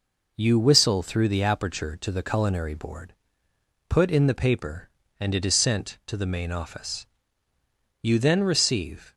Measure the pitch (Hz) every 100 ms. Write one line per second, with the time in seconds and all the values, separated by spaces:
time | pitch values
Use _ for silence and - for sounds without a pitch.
0 | _ _ _ - 110 117 120 147 - 98
1 | - 110 110 98 101 107 107 - 78 82
2 | - 92 - 110 104 90 80 76 - 80
3 | 82 _ _ _ _ _ _ _ _ -
4 | 180 151 143 127 127 120 76 80 - _
5 | _ _ 101 95 95 - 131 104 - -
6 | - 104 95 87 87 87 82 - - -
7 | - _ _ _ _ _ _ _ _ _
8 | 113 113 139 180 196 160 - 117 76 78
9 | -